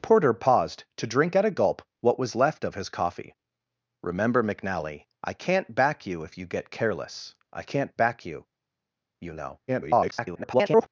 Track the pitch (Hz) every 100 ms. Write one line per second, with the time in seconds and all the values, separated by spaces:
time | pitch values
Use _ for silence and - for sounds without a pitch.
0 | - 226 147 110 - 117 82 - - -
1 | 113 120 170 185 214 147 98 78 - _
2 | 117 - 123 113 139 - 90 98 92 -
3 | 87 - - _ _ _ _ _ _ _
4 | 90 87 113 123 107 95 98 90 78 73
5 | _ _ - 98 - 190 - 117 139 156
6 | 101 85 78 - 90 95 - - 113 85
7 | - - - _ _ - - 139 139 -
8 | 117 117 87 71 _ _ _ _ _ _
9 | _ _ 87 78 69 - - 127 71 120
10 | 95 - 113 85 - 123 202 226 233